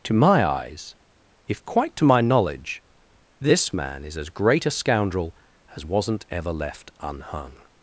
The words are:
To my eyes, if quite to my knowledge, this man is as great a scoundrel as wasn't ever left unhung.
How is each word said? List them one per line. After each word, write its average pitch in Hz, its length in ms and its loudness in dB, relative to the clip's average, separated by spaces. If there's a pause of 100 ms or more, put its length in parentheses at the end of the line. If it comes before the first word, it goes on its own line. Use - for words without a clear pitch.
To - 80 0
my 139 320 6
eyes, 67 500 -4 (520)
if - 180 -6
quite 277 320 -2
to 160 80 2
my 127 160 6
knowledge, 95 640 0 (560)
this 156 340 0
man 69 300 -6
is 76 140 -10
as 76 120 -8
great 117 360 2
a 147 60 0
scoundrel 95 640 0 (400)
as 69 100 -12
wasn't 101 480 -2
ever 85 200 -4
left 76 400 -8 (100)
unhung. 71 520 -10 (300)